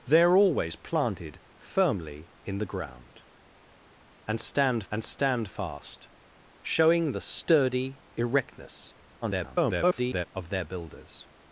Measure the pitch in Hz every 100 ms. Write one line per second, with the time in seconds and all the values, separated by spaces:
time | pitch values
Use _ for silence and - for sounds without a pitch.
0 | - 160 175 185 202 120 85 - - 165
1 | 123 92 80 - - - - - 175 98
2 | 78 73 80 - - 98 104 95 73 62
3 | 60 - - - - - - - - -
4 | - - - 107 - - 135 117 101 107
5 | - - 139 123 104 - 87 73 - -
6 | - - - - - - - - 160 170
7 | 165 101 - - - 156 131 127 131 135
8 | - - 120 135 - - - - - -
9 | - - 110 95 87 - 139 90 180 175
10 | 123 95 85 - 82 95 82 92 82 69
11 | 73 - - - -